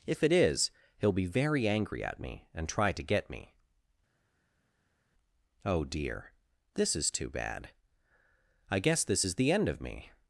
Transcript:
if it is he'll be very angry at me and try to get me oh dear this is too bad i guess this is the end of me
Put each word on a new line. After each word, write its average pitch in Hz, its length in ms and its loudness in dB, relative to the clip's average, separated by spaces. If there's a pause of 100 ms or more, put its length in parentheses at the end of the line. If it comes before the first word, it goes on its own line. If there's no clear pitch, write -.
if - 180 0
it 151 80 4
is 127 400 4 (260)
he'll 104 140 4
be 92 160 2
very 131 400 2
angry 101 360 0
at 50 160 -6
me - 340 -12
and 80 140 -4
try 101 240 2
to 73 120 -6
get 98 260 0
me - 260 -14 (2000)
oh 87 200 0
dear 67 480 -6 (400)
this 202 220 0
is 73 160 0
too - 180 -6
bad 55 400 -6 (1000)
i 98 80 0
guess 160 260 0
this - 200 0
is 92 100 -2
the 131 160 2
end 190 160 2
of 78 140 -4
me 60 300 -10 (180)